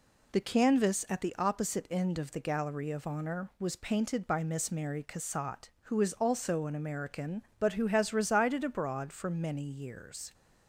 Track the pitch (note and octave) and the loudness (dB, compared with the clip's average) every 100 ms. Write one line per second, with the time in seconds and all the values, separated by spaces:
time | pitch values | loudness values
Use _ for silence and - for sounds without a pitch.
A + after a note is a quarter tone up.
0 | _ _ _ G3 - A#3 B3+ C4+ G#3 G3 | _ _ _ -2 2 4 6 8 4 2
1 | - F#3+ F3+ - F#3+ G#3 G#3 - - F3+ | -2 -2 -2 0 0 0 -2 -2 -2 0
2 | F#3 E3 D3 D#3+ D#3 D3+ D3 D3 D3 D3+ | 0 -2 -4 -6 -2 -2 -2 -4 -4 -4
3 | D#3+ D3+ D#3 F3 F#3+ _ F#3 - - G#3+ | -4 -4 -4 -4 -8 _ -4 -4 0 0
4 | A3+ B3 F#3 D#3+ D#3+ D#3+ - D#3+ D3+ D3 | 2 -2 0 0 0 -2 -2 -2 -2 -4
5 | D3 E3 - D#3 C#3 B2+ - _ - A3 | -6 -8 -4 -4 -4 -8 -16 _ -2 2
6 | G3+ - A3+ B3 - E3 D3+ D3 D3+ C#3+ | 2 4 2 2 0 0 0 -4 -4 -4
7 | C#3+ - C#3+ G3 - _ G#3+ F#3+ A3 G#3+ | -6 -6 -6 -6 -8 _ 0 2 4 4
8 | G#3 A3 G#3 G#3+ A#3+ C#4 C#4 A#3+ C#3+ C3 | 4 2 4 4 4 2 -2 -2 -2 -2
9 | C#3 - F#3 E3+ E3 C#3+ C#3+ C#3 C3+ A2+ | -6 -6 -4 -2 -2 -2 -4 -8 -10 -10
10 | - - - _ _ _ | -14 -14 -14 _ _ _